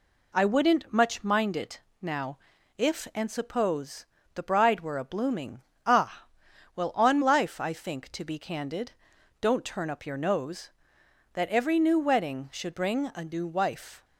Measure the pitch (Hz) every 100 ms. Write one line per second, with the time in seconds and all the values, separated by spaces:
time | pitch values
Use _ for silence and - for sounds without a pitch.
0 | _ _ _ 180 202 254 302 320 - 214
1 | 233 - 202 208 214 156 107 - _ _
2 | 180 147 135 143 _ _ _ - 269 320
3 | - 214 220 - 233 247 208 151 143 -
4 | - _ _ - 175 196 226 226 160 143
5 | 127 190 262 214 127 - _ _ - 240
6 | 160 - _ _ _ - _ - 175 -
7 | 233 285 262 294 185 - 143 160 - 139
8 | - - 156 156 - 160 139 165 247 _
9 | _ _ _ _ 214 240 - - 160 143
10 | 151 139 160 190 135 180 - _ _ _
11 | _ _ _ - 175 220 262 330 320 330
12 | 285 262 160 131 135 - 175 165 185 247
13 | 285 - 160 170 170 170 190 - - -
14 | _